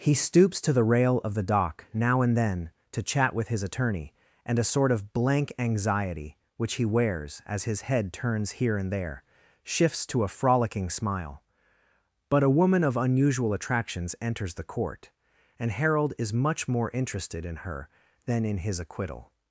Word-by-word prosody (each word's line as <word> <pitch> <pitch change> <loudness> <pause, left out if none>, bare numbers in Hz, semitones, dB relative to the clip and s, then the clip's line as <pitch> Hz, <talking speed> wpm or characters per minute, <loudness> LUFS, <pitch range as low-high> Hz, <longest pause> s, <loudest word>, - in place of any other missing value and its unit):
He 150 -1 +4
stoops 175 +7 +6
to 155 - +2
the 125 -3 +5
rail 120 +2 +4
of 110 -2 -5
the 110 - -1
dock, 95 -4 0
now 120 +3 +3
and 120 -1 +3
then, 95 -8 -1 0.2
to - - -4
chat 130 -3 +2
with 115 0 -2
his 115 -4 -1
attorney, 100 - -3 0.3
and 120 0 -1
a 120 -2 +3
sort 135 -2 +4
of 105 -3 -2
blank 140 +4 +1
anxiety 100 - -2 0.2
which 115 -2 -2
he 120 - 0
wears, 105 -10 0
as 100 -2 -4
his 105 -4 -2
head 115 -6 -1
turns 105 +1 -3
here 115 -4 +1
and 95 -1 -4
there, 90 -8 -5 0.4
shifts 165 -2 +1
to 125 -4 0
a - - 0
frolicking 115 -4 +1
smile. 90 -7 -4 0.9
But 145 0 +5
a 135 - +5
woman 180 +5 +5
of 135 -5 +2
unusual 130 -2 +2
attractions 95 -5 -3
enters 110 -6 -4
the - - -9
court, - - -7 0.5
and 115 -1 -2
Harold 150 +5 +1
is 115 -2 -3
much 150 +7 0
more 120 -3 0
interested 100 -9 -4
in 85 -2 -8
her - - -10 0.4
than 115 -2 0
in 105 -2 -2
his 95 0 -4
acquittal. 70 -7 -9
115 Hz, 180 wpm, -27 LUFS, 100-130 Hz, 0.9 s, stoops